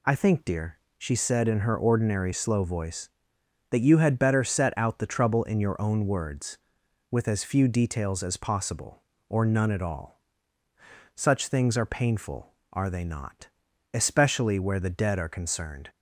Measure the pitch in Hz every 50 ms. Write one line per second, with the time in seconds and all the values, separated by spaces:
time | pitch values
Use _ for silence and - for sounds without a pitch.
0 | _ 135 143 - - 202 180 - _ - 87 80 80 82 - _ _ _ _ _
1 | - - 127 113 - - 123 120 113 113 110 107 101 117 113 - - 117 117 113
2 | 113 110 104 98 92 92 - - - 117 110 101 95 85 87 85 80 80 80 -
3 | - _ _ _ _ _ _ _ _ _ _ _ _ _ 123 123 117 143 160 160
4 | 160 151 131 123 135 135 135 135 123 - - - 139 127 - - 113 113 - -
5 | 110 - - - 123 117 110 117 110 - 107 107 104 101 92 - 104 107 107 107
6 | 104 98 101 90 80 76 73 71 - - - _ _ _ _ _ _ _ _ _
7 | _ _ - 120 - 113 107 95 - - - 139 135 127 110 120 120 110 - 117
8 | 104 98 95 90 - 90 90 - - - 107 95 - - 85 73 69 52 - _
9 | _ _ _ _ _ _ 104 110 113 110 110 110 110 107 104 90 92 85 78 71
10 | - - _ _ _ _ _ _ _ _ _ _ _ _ _ _ - - - -
11 | - _ _ - - 151 135 - - - - 131 127 120 110 120 110 - - -
12 | 123 120 113 98 - - 71 58 - _ _ _ _ _ - 92 95 98 90 90
13 | 87 85 80 71 67 - - _ - _ _ _ _ _ _ _ _ _ - 117
14 | - - - 151 143 135 - - 123 110 101 95 92 98 98 98 87 92 87 -
15 | 107 104 101 90 85 80 - 95 87 85 - - 85 78 73 69 73 - _ _